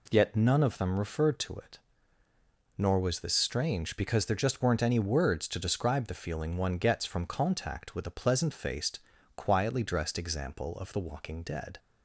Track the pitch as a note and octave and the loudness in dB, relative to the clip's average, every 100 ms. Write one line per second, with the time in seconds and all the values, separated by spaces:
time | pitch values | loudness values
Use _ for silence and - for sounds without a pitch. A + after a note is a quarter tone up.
0 | - G#2+ G#2 A2 A#2 C#3+ C#3 - F#2 F#2+ | 4 4 4 4 4 6 4 2 0 0
1 | G#2 - D3+ - - - - - _ _ | -2 2 2 2 -6 -8 -12 -20 _ _
2 | _ _ _ _ _ _ _ - G2 F#2+ | _ _ _ _ _ _ _ 0 2 4
3 | F#2 E2+ - - - A#2+ D#3 F#2+ D#2+ - | 2 -2 -2 -2 0 0 0 -2 -4 -4
4 | G2 A#2 - G#2 C3+ - B2 A#2 A#2+ A#2+ | 0 2 2 0 0 2 2 4 4 2
5 | G2 C3 E3+ D#2+ - F2 F2+ - A#2 C#3 | 2 2 2 0 -4 -4 -4 0 0 0
6 | A2+ F#2 - D#2+ D#2+ F2 F#2 F2 A#2 - | -4 -8 -4 -4 -2 0 0 2 2 0
7 | - F2 E2+ - D#3 F#3+ - B1+ - - | -2 -4 -4 -2 0 0 -4 -8 -8 -8
8 | G#2 - B2+ C3 D#3+ - C#2+ C2 - - | -8 -2 0 2 0 -2 -6 -4 -6 -8
9 | _ _ _ - - F#2+ G#2+ B2 G#2+ E2+ | _ _ _ -8 2 2 2 -2 0 0
10 | D2+ - E2+ D#2 C2+ - C#2+ E2+ F#2+ G2+ | -2 -4 -4 -6 -6 -6 -8 -6 -6 -6
11 | E2 D2+ - D#2+ E2 D2+ - - _ _ | -6 -10 -10 -8 -6 -8 -8 -14 _ _